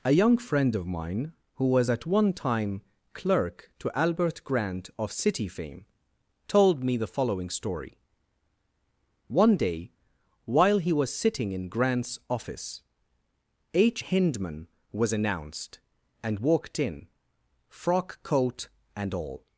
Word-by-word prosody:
A 130 - +2
young 220 +10 +7
friend 140 - +1
of 90 -5 -3
mine, 90 - -5 0.2
who 130 - +1
was 125 -1 +4
at 120 +3 -1
one 200 +2 +4
time 110 - -2 0.3
clerk - - -1
to - - -4
Albert 165 +3 0
Grant 100 -9 -2
of 110 -2 -4
City 155 - 0
fame, 80 -6 -11 0.6
told 190 -9 +6
me 125 -1 +1
the 110 -2 -1
following 100 -8 -2
story. 85 - -5 1.3
One 200 - +6
day 85 - -3 0.5
while 180 - +5
he 175 -2 +1
was 145 -4 +1
sitting 130 - 0
in 95 -1 -5
Grant's 120 +3 0
office 125 -3 -6 0.9
H. 225 +6 +4
Hyndman 100 - -1 0.2
was 115 +1 +1
announced, 100 -9 -3 0.4
and 110 -2 -2
walked 155 +8 +1
in, - - -3 0.6
frock 180 +2 -2
coat 125 -5 0 0.3
and 100 -2 -4
all. 90 - -6
125 Hz, 130 wpm, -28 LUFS, 100-170 Hz, 1.3 s, young